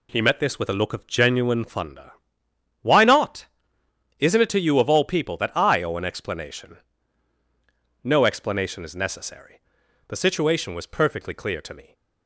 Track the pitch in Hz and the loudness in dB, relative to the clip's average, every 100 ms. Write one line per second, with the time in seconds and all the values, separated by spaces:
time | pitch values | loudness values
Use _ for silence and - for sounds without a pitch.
0 | _ 117 113 - 143 - 107 98 107 107 | _ 0 0 0 -4 -2 -4 -2 -2 -4
1 | _ - 120 123 123 117 110 - 80 67 | _ 2 2 2 0 -2 -4 -8 -10 -14
2 | - - _ _ _ _ _ _ 107 170 | -20 -20 _ _ _ _ _ _ 4 6
3 | 220 285 233 - - _ _ _ _ _ | 6 6 2 -8 -20 _ _ _ _ _
4 | _ _ 151 220 226 202 165 139 120 151 | _ _ 0 2 2 0 2 2 4 2
5 | 135 180 - 85 98 160 202 107 87 85 | 2 -4 -4 -6 -4 0 2 2 -2 -4
6 | 90 - - 82 73 - 82 - _ _ | -6 -8 -10 -8 -10 -14 -18 -20 _ _
7 | _ _ _ _ _ _ _ _ _ _ | _ _ _ _ _ _ _ _ _ _
8 | 120 151 113 - - 101 95 - 80 87 | 0 4 4 2 -4 -2 -4 -6 -12 -6
9 | 95 - - - - _ _ _ _ _ | -6 -6 -14 -16 -20 _ _ _ _ _
10 | _ 104 185 - 151 165 - 85 - - | _ -4 -4 0 -2 -2 -4 -10 -12 -2
11 | 156 - - 87 107 80 - - - _ | -2 -2 -12 -8 -6 -8 -10 -18 -20 _
12 | _ _ | _ _